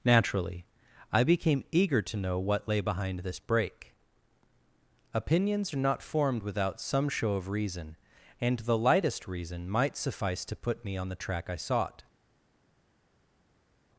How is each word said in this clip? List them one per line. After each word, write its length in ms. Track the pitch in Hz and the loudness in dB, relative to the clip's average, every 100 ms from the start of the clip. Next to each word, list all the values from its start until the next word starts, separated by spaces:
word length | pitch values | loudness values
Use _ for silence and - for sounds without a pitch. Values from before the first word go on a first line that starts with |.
Naturally, 600 | 123 120 - 98 90 87 - _ _ - - | 6 4 4 -2 -2 -8 -14 _ _ -20 0
I 120 | 110 | 2
became 400 | 127 170 165 139 - | 4 4 4 2 2
eager 300 | 165 190 127 | 2 4 2
to 160 | - 107 | 0 -4
know 220 | 92 92 | -2 0
what 320 | 95 104 - | 0 0 0
lay 120 | 107 | 0
behind 400 | 101 95 95 92 | 0 -2 -2 -2
this 180 | 92 - | -6 -8
break. 540 | - 113 95 - - _ _ _ _ _ _ _ _ _ _ _ _ | 0 0 0 -6 -20 _ _ _ _ _ _ _ _ _ _ _ _
Opinions 600 | 113 - 170 202 208 196 | -6 2 2 2 0 -2
are 100 | 147 | -2
not 200 | 135 127 | 0 -2
formed 400 | - 156 143 120 | -2 0 0 0
without 380 | 101 98 95 - | -2 0 -2 -2
some 280 | - 139 143 | -2 0 0
show 240 | - 113 | 0 0
of 160 | 98 90 | 0 0
reason, 480 | 104 104 87 78 78 _ _ - _ | -2 -2 -4 -10 -12 _ _ -20 _
and 180 | 120 120 | -2 0
the 160 | 110 113 | 2 2
lightest 500 | 117 170 170 - - | 4 4 2 -4 -6
reason 420 | 90 85 87 90 | -6 -6 -6 -2
might 280 | 110 139 - | 0 0 -2
suffice 480 | 139 - 98 90 | -6 -2 -2 -2
to 100 | - | -6
put 300 | - - 113 | -4 -4 -4
me 120 | 101 95 | -4 -4
on 120 | 92 | -4
the 60 | |
track 340 | 92 - 87 - | -6 -4 -4 -4
I 80 | 87 | -8
sought. 460 | - 123 92 - - _ _ _ _ _ _ _ _ _ _ _ _ _ _ _ _ _ _ | -2 0 0 -6 -20 _ _ _ _ _ _ _ _ _ _ _ _ _ _ _ _ _ _